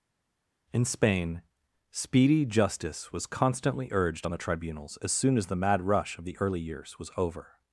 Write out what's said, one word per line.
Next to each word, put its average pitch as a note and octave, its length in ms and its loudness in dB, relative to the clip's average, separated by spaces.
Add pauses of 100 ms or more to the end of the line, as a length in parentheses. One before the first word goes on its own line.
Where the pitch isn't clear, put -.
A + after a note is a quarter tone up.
(720)
In A#2+ 140 2
Spain, F2 560 0 (500)
speedy C#3+ 540 4
justice G2+ 680 0
was F2 140 -6
constantly B2+ 680 0
urged E2+ 360 0
on E2+ 80 -2
the E2+ 80 -4
tribunals D#2+ 640 -6
as G2+ 100 -4
soon C3 260 2
as G2+ 100 0
the F#2 100 -4
mad F#2+ 240 2
rush F#2 360 0
of F2 60 -14
the F2 140 -8
early F#2+ 240 0
years D#2 360 -10
was - 200 -12
over. E2 360 -4 (180)